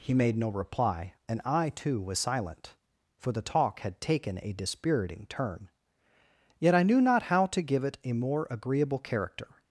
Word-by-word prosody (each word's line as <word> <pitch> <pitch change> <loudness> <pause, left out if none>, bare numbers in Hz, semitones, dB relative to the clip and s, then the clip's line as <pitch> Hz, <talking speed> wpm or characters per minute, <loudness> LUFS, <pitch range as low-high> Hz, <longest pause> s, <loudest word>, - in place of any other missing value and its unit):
He 130 - 0
made 120 -3 +4
no 115 0 0
reply, 95 -2 -2
and 115 -1 -4
I 160 +5 +2
too 140 -4 -3
was 95 -1 -2
silent, - - -3 0.4
for 125 - -3
the 115 - -3
talk 100 - +1
had 90 - -8
taken 140 -12 -1
a 105 - -6
dispiriting 100 - -2
turn, 105 -8 -6 0.9
yet 175 +2 +6
I 175 - +7
knew 235 +8 +6
not 250 -3 +6
how 185 +2 +4
to 185 -1 -1
give 135 -3 0
it 140 - -3
a 125 - -3
more 135 +6 -1
agreeable 135 +4 0
character. 105 -8 -6
125 Hz, 180 wpm, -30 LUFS, 105-155 Hz, 0.9 s, I